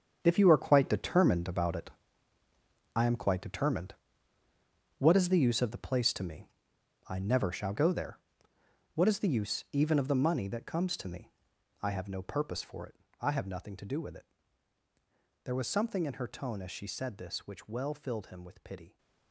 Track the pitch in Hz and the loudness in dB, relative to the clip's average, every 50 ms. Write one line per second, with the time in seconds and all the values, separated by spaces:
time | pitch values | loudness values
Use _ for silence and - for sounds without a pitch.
0 | _ _ _ _ _ 170 170 - 202 180 160 143 - - 147 143 139 - 110 101 | _ _ _ _ _ 4 6 8 8 8 8 8 8 6 6 6 6 4 0 -2
1 | - - - 175 190 135 87 87 85 92 90 87 87 87 85 85 - - - _ | -2 2 4 4 6 6 4 2 0 -2 0 0 0 0 -2 -4 -8 -10 -20 _
2 | _ _ _ _ _ _ _ _ _ _ _ _ _ _ _ _ _ _ _ 117 | _ _ _ _ _ _ _ _ _ _ _ _ _ _ _ _ _ _ _ 2
3 | 120 120 120 - - 101 92 92 - 95 - - 139 147 123 82 90 90 - _ | 2 2 2 2 2 2 2 2 -2 -8 -4 -2 0 0 0 -2 -4 -8 -16 _
4 | _ _ _ _ _ _ _ _ _ _ _ _ _ _ _ _ _ _ _ _ | _ _ _ _ _ _ _ _ _ _ _ _ _ _ _ _ _ _ _ _
5 | 131 156 185 190 180 175 185 175 135 120 113 - 127 110 117 - - - 135 127 | 4 6 6 6 4 4 2 4 4 2 2 0 -2 -2 -4 -10 -6 -2 -2 0
6 | 120 - - - 101 85 80 - 101 _ _ _ _ _ _ _ _ _ _ _ | 0 -2 -2 -2 -6 -6 -6 -10 -16 _ _ _ _ _ _ _ _ _ _ _
7 | _ - 92 95 95 101 123 127 104 87 - - 107 98 101 110 147 175 175 101 | _ -8 -6 -4 0 2 2 2 2 0 -4 -2 -4 -4 0 2 2 2 2 0
8 | 80 73 - _ _ _ _ _ _ _ _ _ _ _ _ _ _ _ _ 156 | -4 -6 -10 _ _ _ _ _ _ _ _ _ _ _ _ _ _ _ _ 2
9 | 180 214 208 - - 185 135 110 101 - - - - _ - 143 151 151 156 147 | 2 2 2 2 0 2 2 0 0 -2 -6 -8 -8 _ 0 0 2 4 4 2
10 | 135 135 143 127 135 165 175 131 98 98 113 117 - - - 165 190 180 - - | 2 2 2 2 4 2 2 0 -2 -2 -4 -6 -6 -4 -2 -2 -2 -2 -4 -6
11 | - 90 87 85 - - _ _ _ _ _ _ _ _ _ _ - 101 101 98 | -6 -8 -8 -10 -12 -16 _ _ _ _ _ _ _ _ _ _ -4 -2 -2 -2
12 | 95 104 98 95 92 - - 143 151 - 104 - - - - 90 90 82 _ _ | -4 -4 -6 -6 -6 -4 -2 -2 -2 -2 -6 -8 -8 -10 -10 -12 -12 -12 _ _
13 | _ _ _ _ - 131 147 139 95 98 95 90 - 107 98 90 104 101 131 160 | _ _ _ _ -2 0 0 0 -4 -4 -6 -6 -8 -10 -12 -10 -8 -6 -6 -6
14 | 147 87 80 80 - _ _ _ _ _ _ _ _ _ _ _ _ _ _ _ | -6 -8 -10 -12 -18 _ _ _ _ _ _ _ _ _ _ _ _ _ _ _
15 | _ _ _ _ _ _ _ _ _ 127 127 131 127 - - 202 226 220 - 190 | _ _ _ _ _ _ _ _ _ -4 -4 -2 -2 0 0 -2 -2 0 -2 -2
16 | 170 143 123 - 127 113 - - 143 127 110 101 92 90 - - 101 98 - - | -2 -2 -4 -6 -8 -8 -6 -8 -6 -6 -6 -6 -8 -8 -10 -10 -10 -10 -8 -6
17 | 135 127 107 101 92 85 - - - - 101 - - - 107 123 135 147 151 - | -8 -8 -8 -10 -10 -10 -10 -10 -10 -10 -12 -12 -12 -8 -6 -4 -4 -4 -6 -6
18 | - 135 120 110 - - - 92 90 82 - - _ - 98 87 82 87 _ _ | -6 -6 -6 -6 -6 -10 -14 -12 -12 -14 -16 -18 _ -12 -12 -12 -12 -20 _ _
19 | _ _ _ _ _ _ | _ _ _ _ _ _